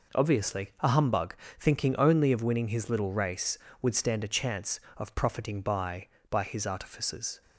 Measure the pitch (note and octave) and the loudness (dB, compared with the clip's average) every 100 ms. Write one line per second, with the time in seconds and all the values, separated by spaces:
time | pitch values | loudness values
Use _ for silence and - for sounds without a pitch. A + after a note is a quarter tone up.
0 | _ B2 D3+ B2 - G2+ G2 - C3 C#3 | _ 0 4 2 0 -6 -8 -2 2 4
1 | C#3 G#2 E2+ - - - D#3 C#3+ C3+ B2+ | 4 2 -2 -8 -20 0 2 2 0 4
2 | C#3+ E3 C#3+ A#2 A#2 A#2 A#2 A2+ G#2+ A2+ | 4 6 4 2 2 0 0 -4 0 0
3 | G2 G2+ F#2+ F#2 - - - - B2+ - | 0 0 -2 -2 -6 -6 -14 -2 -2 0
4 | A#2+ A2 G#2 - B2+ G2+ - - - - | -2 -2 -2 -2 -2 -4 -6 -10 -10 -10
5 | - - A#2+ - A2 G#2 G2 G2+ F2+ F2+ | -8 -2 -2 -2 -6 -4 -2 -2 -2 -6
6 | - _ _ G#2+ F#2+ A2 G2+ F#2+ - - | -12 _ _ -2 -2 -4 -4 -6 -10 -8
7 | - - A#2 - _ | -8 -6 -10 -10 _